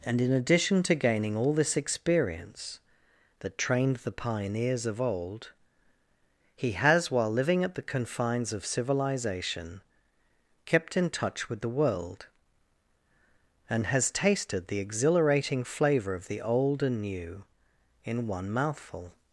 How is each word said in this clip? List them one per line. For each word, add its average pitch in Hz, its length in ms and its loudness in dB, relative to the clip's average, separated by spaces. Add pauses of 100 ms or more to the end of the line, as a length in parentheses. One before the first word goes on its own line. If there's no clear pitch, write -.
And 120 160 2
in 123 120 4
addition 170 520 4
to 175 120 4
gaining 107 420 2
all 131 160 2
this 151 240 2
experience 135 1000 -2 (600)
that - 180 -6
trained 131 400 2
the - 140 -6
pioneers 113 720 -4
of 110 140 -4
old, 104 520 -4 (1040)
he 123 160 -2
has, 151 400 4
while 113 200 2
living 156 320 2
at 185 120 -4
the - 60 -6
confines 120 720 -2
of 101 120 -6
civilization, 117 1160 -4 (840)
kept - 320 2
in 180 120 2
touch - 400 -4
with 110 120 -6
the 120 80 -2
world, 101 580 -2 (1400)
and 113 180 0
has 131 240 2
tasted 175 560 0
the 101 120 -2
exhilarating 139 840 2
flavour 123 520 0
of 90 120 -10
the 104 140 -6
old 135 400 2
and 127 200 0
new 92 420 -6 (600)
in 117 240 -4
one 95 240 -4
mouthful. 113 640 -4 (200)